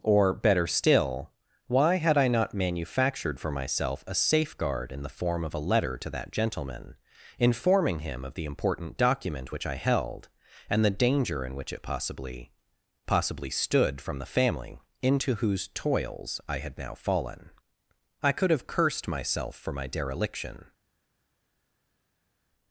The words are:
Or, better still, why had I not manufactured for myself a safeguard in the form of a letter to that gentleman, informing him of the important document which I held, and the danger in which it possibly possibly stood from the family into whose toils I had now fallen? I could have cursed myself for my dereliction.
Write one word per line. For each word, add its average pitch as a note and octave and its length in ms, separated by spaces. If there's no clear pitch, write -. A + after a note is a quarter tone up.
Or, G#2 300
better F2+ 340
still, D2+ 640
why C#3+ 280
had D#3+ 220
I C3+ 100
not A#2 260
manufactured F2+ 880
for D#2+ 120
myself C#2 560
a F#2+ 80
safeguard C#2 760
in C#2 120
the C#2+ 120
form E2+ 300
of D2+ 80
a D#2 60
letter D#2+ 400
to - 100
that C2+ 220
gentleman, C2+ 640
informing A#2+ 640
him C2+ 260
of C2 80
the E2 120
important E2 520
document F2+ 560
which D2 160
I C#2+ 80
held, C2 540
and A2 160
the G#2 60
danger A#2+ 540
in C2 100
which C2+ 180
it - 100
possibly C2 680
possibly D#2 420
stood D#2 500
from C#2+ 200
the C2 60
family C2+ 520
into C3+ 340
whose G2+ 340
toils A#1+ 760
I C#2+ 120
had D2 180
now A#1 160
fallen? C2+ 560
I C#3+ 100
could F3 200
have D3 160
cursed - 400
myself C2+ 480
for - 180
my C2+ 140
dereliction. C2+ 800